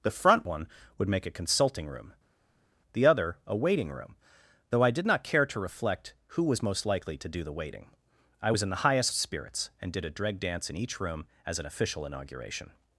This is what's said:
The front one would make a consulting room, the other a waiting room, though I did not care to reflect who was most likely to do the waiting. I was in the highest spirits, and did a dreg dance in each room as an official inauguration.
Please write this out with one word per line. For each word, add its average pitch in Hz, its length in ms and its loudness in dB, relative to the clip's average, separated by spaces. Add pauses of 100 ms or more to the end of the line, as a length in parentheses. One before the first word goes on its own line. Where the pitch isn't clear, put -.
The 107 80 2
front 220 340 4
one 80 220 -4 (300)
would 101 120 2
make 95 160 0
a 85 60 -6
consulting 90 560 0
room, 60 260 -12 (800)
the 123 140 4
other 98 400 4
a 104 100 0
waiting 135 340 0
room, 64 260 -12 (540)
though 120 120 6
I 123 100 6
did 170 140 -2
not 202 180 2
care 147 220 4
to 113 140 -6
reflect 95 540 -4 (140)
who - 160 0
was 131 180 2
most 101 240 0
likely 92 320 -2
to - 100 -10
do 82 140 -4
the 76 100 -6
waiting. 76 380 -8 (500)
I 110 120 2
was 110 140 2
in 98 60 -2
the 95 180 2
highest 131 300 4
spirits, - 520 -6 (120)
and 92 100 -4
did 87 140 -4
a 80 40 -4
dreg 98 300 -4
dance 87 300 -4
in 78 80 -6
each 117 220 -6
room 82 280 -4 (180)
as 85 140 -4
an 76 60 -6
official - 400 -4
inauguration. 67 680 -10 (260)